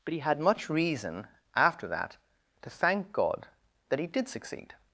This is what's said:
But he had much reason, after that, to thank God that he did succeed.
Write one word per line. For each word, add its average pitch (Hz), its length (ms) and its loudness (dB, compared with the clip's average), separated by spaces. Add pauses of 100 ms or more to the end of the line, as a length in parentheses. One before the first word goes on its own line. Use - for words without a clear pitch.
But 156 80 -4
he 165 60 -4
had 147 200 2
much 185 300 2
reason, 139 580 -2 (280)
after 147 320 4
that, 85 300 -6 (440)
to 131 80 -14
thank 190 420 0
God - 360 0 (420)
that 135 100 2
he 170 60 -2
did 262 220 -2
succeed. - 460 -12 (200)